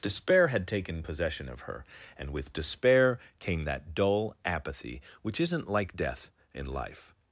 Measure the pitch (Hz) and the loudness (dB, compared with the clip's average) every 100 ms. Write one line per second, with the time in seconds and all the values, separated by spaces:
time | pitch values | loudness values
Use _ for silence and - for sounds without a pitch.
0 | 104 - - 185 170 117 90 104 90 82 | -2 -2 4 6 6 4 0 -2 -2 -6
1 | 80 76 82 - 65 62 - 62 - - | -6 -2 -2 -2 -10 -12 -12 -12 -12 -20
2 | - - 69 71 67 - 76 - 127 131 | -20 -12 -6 -6 -6 -4 -2 4 6 8
3 | 127 120 - _ - 85 76 67 76 80 | 6 2 -10 _ -4 -2 -2 -4 -6 0
4 | 98 104 110 - 90 85 - - 58 62 | 2 2 -2 -6 -4 -4 -6 -10 -12 -12
5 | - - - - 170 170 107 104 95 - | -16 -8 -6 -2 0 -2 -2 -2 -2 -4
6 | 73 65 - _ _ 65 65 67 50 - | -4 -4 -16 _ _ -10 -6 -6 -8 -12
7 | - _ _ | -20 _ _